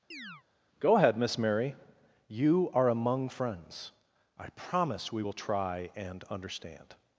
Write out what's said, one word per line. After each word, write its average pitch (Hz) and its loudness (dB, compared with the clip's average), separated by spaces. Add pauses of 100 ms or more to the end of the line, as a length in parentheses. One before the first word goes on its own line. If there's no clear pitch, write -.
(800)
"Go 196 6
ahead, 127 8
Miss 120 0
Mary. 113 0 (520)
You 151 2
are 127 6
among 120 0
friends. 101 -8 (440)
I - -12
promise 156 -4
we 110 -2
will 101 -4
try 90 -4
and 92 -10
understand." 92 -12 (240)